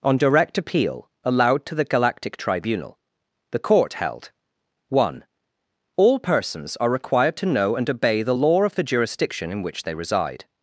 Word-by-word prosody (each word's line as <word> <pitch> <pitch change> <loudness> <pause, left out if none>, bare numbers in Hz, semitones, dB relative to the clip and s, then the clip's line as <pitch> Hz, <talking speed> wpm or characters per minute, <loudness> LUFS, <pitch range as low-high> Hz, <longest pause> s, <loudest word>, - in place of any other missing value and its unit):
On 135 -1 +3
direct 145 +2 +4
appeal - - -2
allowed 125 +2 +3
to 165 - -8
the 155 -1 +1
Galactic 120 -2 0
Tribunal, 110 -3 -4 0.5
the - - -2
Court - - +3
held: - - -6 0.6
one, - - +1 0.7
All 240 +8 +6
persons 80 - -2
are 120 +1 +1
required 130 +3 +1
to 200 - -5
know 100 - +1
and 125 - -2
obey 115 -5 +1
the 125 - +1
law 155 +9 +4
of 205 - 0
the 180 -8 -2
jurisdiction 115 -8 -2
in 100 +1 -5
which 90 - -7
they 80 - -6
reside. 80 -6 -3
125 Hz, 165 wpm, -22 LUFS, 110-150 Hz, 0.7 s, All